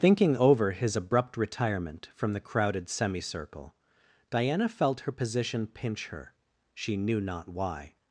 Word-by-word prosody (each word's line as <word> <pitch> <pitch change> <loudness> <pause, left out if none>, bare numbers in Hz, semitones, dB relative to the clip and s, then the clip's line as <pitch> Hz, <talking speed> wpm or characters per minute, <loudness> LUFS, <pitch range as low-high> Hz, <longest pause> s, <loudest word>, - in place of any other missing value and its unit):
Thinking 190 -4 +7
over 125 -5 +7
his 105 +3 -1
abrupt 120 +7 +1
retirement 105 -7 -2
from 110 - -1
the 100 - -3
crowded 100 -5 -1
semicircle, 95 -7 -4 0.6
Diana 140 - +2
felt 140 - 0
her 140 - -4
position 120 -3 -2
pinch 110 0 -6
her, - - -13 0.4
she 110 - -3
knew 105 +3 0
not 90 -4 -6
why. 85 -4 -6
110 Hz, 140 wpm, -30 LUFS, 95-125 Hz, 0.6 s, Thinking